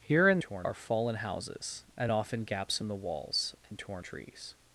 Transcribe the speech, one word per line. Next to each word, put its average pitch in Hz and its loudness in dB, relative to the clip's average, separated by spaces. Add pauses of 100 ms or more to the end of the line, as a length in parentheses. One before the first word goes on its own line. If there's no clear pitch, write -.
Here 165 6
and 185 6
torn 92 -6
are 107 0
fallen 113 0
houses, - -6 (120)
and 117 2
often 110 2
gaps 98 -2
in 110 -4
the 104 -2
walls, 87 -4 (160)
and 104 -12
torn 92 -8
trees. - -14 (180)